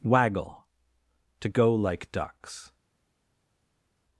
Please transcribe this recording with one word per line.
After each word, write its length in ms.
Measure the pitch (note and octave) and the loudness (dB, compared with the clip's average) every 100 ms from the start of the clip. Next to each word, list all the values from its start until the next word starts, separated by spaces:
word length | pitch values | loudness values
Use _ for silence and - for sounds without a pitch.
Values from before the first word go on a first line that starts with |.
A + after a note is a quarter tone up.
Waggle, 600 | A2+ B2+ A#2 F#2+ - - _ _ _ _ _ _ _ _ | 4 4 4 -2 -8 -16 _ _ _ _ _ _ _ _
to 80 | G#2+ | -4
go 280 | B2 A#2 A2+ | 2 4 4
like 340 | G2+ F2 - | 0 -4 -8
ducks. 640 | - D2+ _ - - - _ _ _ _ _ _ _ _ _ _ _ _ _ _ | -8 -8 _ -20 -20 -20 _ _ _ _ _ _ _ _ _ _ _ _ _ _